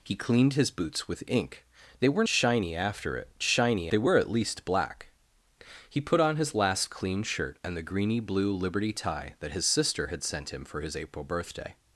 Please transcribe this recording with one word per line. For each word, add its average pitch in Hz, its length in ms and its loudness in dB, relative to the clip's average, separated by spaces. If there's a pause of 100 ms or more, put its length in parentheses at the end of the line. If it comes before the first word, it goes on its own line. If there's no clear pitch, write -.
He - 120 -4
cleaned 123 380 4
his 131 180 2
boots - 360 -4
with - 200 -6
ink; - 360 -2 (360)
they 127 100 4
were 185 180 2
shiny 113 480 2
after 87 400 -2
it, - 120 -8 (140)
shiny 110 480 2
they 107 60 4
were 143 200 4
at - 140 4
least 110 340 -2
black. - 440 -2 (800)
He - 100 -2
put 165 220 4
on 156 160 4
his 151 180 -2
last 95 340 2
clean 95 340 -2
shirt - 420 -4
and 87 120 -4
the 85 60 -6
greeny 104 380 0
blue 101 340 0
Liberty 95 380 0
tie 80 480 -4
that 76 100 -6
his 90 160 -2
sister 147 400 0
had 82 160 -6
sent 76 300 -6
him 67 100 -8
for 76 160 -8
his 78 160 -6
April 76 300 -8
birthday. - 500 -6 (200)